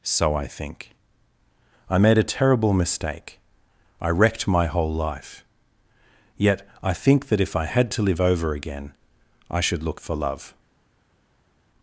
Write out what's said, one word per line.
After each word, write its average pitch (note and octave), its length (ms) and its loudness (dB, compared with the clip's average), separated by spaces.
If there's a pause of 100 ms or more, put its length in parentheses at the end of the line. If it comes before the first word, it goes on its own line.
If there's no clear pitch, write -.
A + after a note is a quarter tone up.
"So D#2 320 0
I C#2+ 120 -4
think. - 480 -12 (920)
I F2+ 80 0
made G#2+ 200 6
a A2 60 4
terrible A#2 500 2
mistake. E2 680 -4 (600)
I E2+ 100 -2
wrecked G2 380 2
my F2 180 2
whole D#2+ 260 -2
life; D#2 540 -8 (920)
yet G2+ 300 0 (140)
I F#2 120 0
think C3+ 340 2
that G2 140 0
if F2+ 140 -2
I D#2+ 100 -2
had A#2+ 260 0
to - 100 -4
live F#2 200 0
over E2+ 320 2
again D2 400 -10 (580)
I F2 100 -2
should E2 220 -4
look D#2+ 180 -6
for - 220 -6
love. C#2+ 380 -6 (1300)